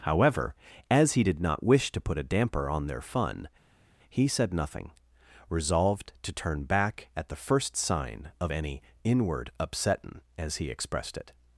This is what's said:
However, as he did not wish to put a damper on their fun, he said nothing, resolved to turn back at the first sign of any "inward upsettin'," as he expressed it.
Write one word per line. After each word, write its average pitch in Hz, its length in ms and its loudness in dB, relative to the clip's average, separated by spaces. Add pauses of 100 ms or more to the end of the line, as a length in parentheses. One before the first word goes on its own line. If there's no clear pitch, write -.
However, 98 540 2 (340)
as 147 240 6
he 120 100 4
did 90 180 4
not 82 260 0
wish 131 260 6
to - 80 -4
put 76 180 -2
a 71 60 -2
damper 71 460 0
on 73 180 -2
their 60 140 -6
fun, 65 480 -4 (600)
he 131 180 2
said 113 260 0
nothing, 76 380 -4 (580)
resolved 85 640 2 (100)
to 92 100 -6
turn 76 300 -4
back 101 520 0
at - 140 -6
the 73 60 -6
first - 400 0
sign 65 560 -2 (100)
of 85 100 0
any 73 320 -4 (220)
"inward 92 560 0
upsettin'," - 600 -2 (160)
as 78 200 -6
he 78 140 -4
expressed - 460 -6
it. - 160 -12 (240)